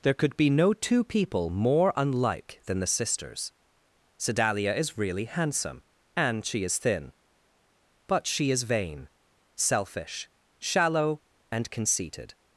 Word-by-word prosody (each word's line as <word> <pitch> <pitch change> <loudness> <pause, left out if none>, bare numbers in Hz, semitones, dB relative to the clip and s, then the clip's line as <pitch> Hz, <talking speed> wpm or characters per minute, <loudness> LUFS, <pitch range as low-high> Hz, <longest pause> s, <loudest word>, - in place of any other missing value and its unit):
There 135 - +5
could 145 -2 0
be 150 -2 +5
no 165 +9 +5
two 240 +3 +2
people 190 - -1
more 130 - +4
unlike 130 -4 -1
than 95 0 -3
the 95 - -3
sisters. 90 - 0 0.7
Sedalia 105 -2 +1
is 155 -2 -2
really 100 0 -2
handsome, 150 +4 -2 0.3
and 110 -3 +1
she 115 -5 -2
is 90 - +1
thin. - - -1 0.9
But - - +1
she 140 -3 +1
is 130 -1 +2
vain, 95 - -3 0.5
selfish, - - -1 0.3
shallow, 155 -2 +2 0.3
and 115 -2 -3
conceited. 95 -7 -1
125 Hz, 130 wpm, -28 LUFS, 100-155 Hz, 0.9 s, There